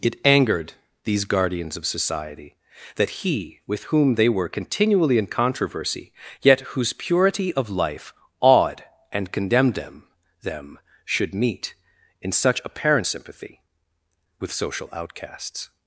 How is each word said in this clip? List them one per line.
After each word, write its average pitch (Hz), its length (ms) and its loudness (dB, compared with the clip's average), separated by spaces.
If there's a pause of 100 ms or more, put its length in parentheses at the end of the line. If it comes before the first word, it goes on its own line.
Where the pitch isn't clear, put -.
It - 240 -2
angered 113 480 4 (300)
these 104 220 0
guardians 90 520 0
of 82 80 -12
society 76 680 -6 (400)
that - 260 -2
He 117 460 -4
with 101 180 -4
whom 143 300 2
they 110 120 6
were 95 220 0
continually 165 680 2
in 101 100 0
controversy, - 840 -4 (300)
yet 135 200 6 (100)
whose 123 220 -2
purity 185 600 0
of 120 160 -2
life 82 440 -2 (260)
awed 107 440 6 (280)
and 98 200 -4
condemned 117 420 2
them 71 300 -8 (380)
them, 76 360 -8 (260)
should 92 300 -2
meet, 110 400 -2 (480)
in 95 100 -4
such - 320 2
apparent 143 440 0
sympathy, - 540 -10 (800)
with 92 120 -6
social - 420 -6
outcasts. - 800 -12 (140)